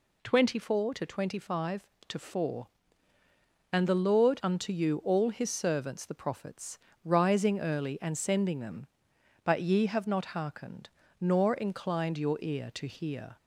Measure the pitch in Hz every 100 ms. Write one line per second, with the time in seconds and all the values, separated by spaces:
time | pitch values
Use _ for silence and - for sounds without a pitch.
0 | _ _ - 247 254 226 - 208 220 -
1 | 156 - 190 202 - 175 165 196 _ _
2 | _ - - 190 151 120 120 _ _ _
3 | _ _ _ _ _ _ _ 180 180 185
4 | 190 214 240 269 185 180 - 175 160 151
5 | 196 190 233 208 233 - 185 151 135 -
6 | - 151 143 - - - - - _ _
7 | 165 170 180 202 208 202 160 147 139 139
8 | 165 156 - 196 196 143 113 - 135 _
9 | _ _ _ _ - 156 165 196 214 214
10 | 202 196 - 175 151 - 127 - - _
11 | _ _ 180 180 202 - 208 190 - 170
12 | 165 156 147 151 160 139 120 - 139 -
13 | 160 131 117 -